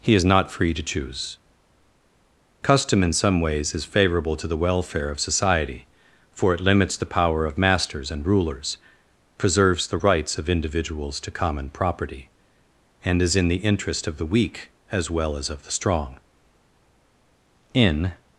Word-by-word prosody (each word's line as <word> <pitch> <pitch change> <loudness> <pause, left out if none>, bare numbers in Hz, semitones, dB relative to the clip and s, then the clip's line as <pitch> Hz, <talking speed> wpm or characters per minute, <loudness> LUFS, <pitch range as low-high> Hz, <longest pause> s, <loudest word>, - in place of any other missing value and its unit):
He 115 - +5
is 90 -3 +4
not 95 0 +5
free 85 -3 0
to - - -6
choose. 65 0 -5 1.3
Custom 140 -8 +4
in 85 -2 +1
some 95 +1 +3
ways 75 -2 -1
is - - -4
favorable 85 -5 +2
to - - -7
the 85 0 -3
welfare 90 -3 -1
of 75 0 -8
society, - - +1 0.5
for 90 - +2
it 85 - -4
limits 95 -1 +4
the - - -4
power 80 -2 +1
of 75 -1 -6
masters 95 -7 +2
and 75 -2 -8
rulers, 90 -8 0 0.6
preserves 95 -3 +3
the - - -3
rights 85 -7 +2
of - - -5
individuals 80 -3 -3
to - - -9
common 75 -6 -4
property, 65 +1 -5 0.7
and 90 -1 +1
is 90 +1 +3
in 90 -3 +3
the 90 - +1
interest 100 -1 -1
of 75 - -5
the 85 - -4
weak 110 +5 -1 0.2
as - - -2
well 80 -3 -2
as 70 +3 -4
of 75 -3 -11
the - - -13
strong. 70 -5 -1 1.6
In 90 -7 +3
85 Hz, 160 wpm, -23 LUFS, 75-95 Hz, 1.6 s, He